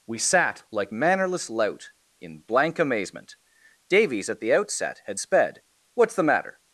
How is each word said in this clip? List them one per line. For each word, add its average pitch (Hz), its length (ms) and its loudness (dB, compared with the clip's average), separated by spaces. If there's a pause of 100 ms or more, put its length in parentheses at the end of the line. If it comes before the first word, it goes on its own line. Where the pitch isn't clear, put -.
We 113 100 -8
sat 147 540 2
like 104 220 -4
mannerless 180 580 0
lout, 110 420 -2 (300)
in 80 180 -16
blank 139 400 0
amazement. 120 580 -4 (520)
Davies 151 400 2
at 104 120 -6
the 113 120 0
outset 180 540 -2
had 101 140 -8
sped, 123 440 0 (300)
"What's 226 220 2
the 185 80 0
matter?" 127 360 0 (140)